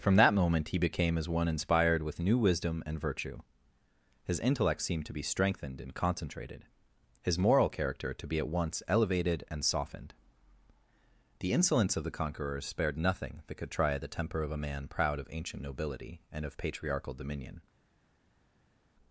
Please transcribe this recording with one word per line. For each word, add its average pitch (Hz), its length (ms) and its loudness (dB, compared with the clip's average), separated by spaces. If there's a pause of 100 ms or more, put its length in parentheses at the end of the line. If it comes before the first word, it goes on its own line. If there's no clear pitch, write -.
From 95 140 6
that 117 180 8
moment 85 360 4
he 92 100 0
became 85 360 2
as 80 140 -2
one 85 180 2
inspired 82 540 4
with 78 180 -4
new 101 200 4
wisdom 85 480 2
and 78 120 -4
virtue. 69 420 -4 (840)
His 113 160 -2
intellect 107 420 2
seemed 80 240 -2
to - 80 -10
be 76 80 -6
strengthened 73 580 -2
and 65 140 -10
concentrated, - 720 -4 (560)
his 85 160 0
moral 107 300 4
character 67 460 -4
to - 140 -10
be 78 120 0
at 69 80 0
once 82 400 -2
elevated 90 600 2
and 76 160 -4
softened. - 480 -4 (1300)
The 92 100 0
insolence 127 460 4
of 76 80 -2
the 76 100 -4
conquerors 71 500 -4
spared 76 320 -2
nothing 80 500 -2
that - 80 -8
could 78 160 -8
try 73 260 2
the 76 100 -6
temper 80 340 -4
of 76 120 -2
a 73 100 -4
man 71 240 -6
proud 73 320 0
of 69 120 -8
ancient 80 300 -8
nobility 69 600 -6 (100)
and 78 140 -6
of 73 120 -8
patriarchal 71 560 -4
dominion. 67 480 -8 (1500)